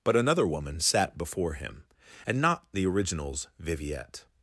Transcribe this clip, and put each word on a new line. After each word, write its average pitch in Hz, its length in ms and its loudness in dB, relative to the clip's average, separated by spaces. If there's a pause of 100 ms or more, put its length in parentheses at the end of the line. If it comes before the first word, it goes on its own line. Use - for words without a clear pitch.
But 113 120 4
another 131 320 4
woman 76 320 -4
sat - 380 2
before 85 360 -4
him, 67 320 -10 (400)
and 123 160 0
not 165 320 0
the 95 140 0
originals 85 640 -2 (100)
Viviette. 73 640 -6 (180)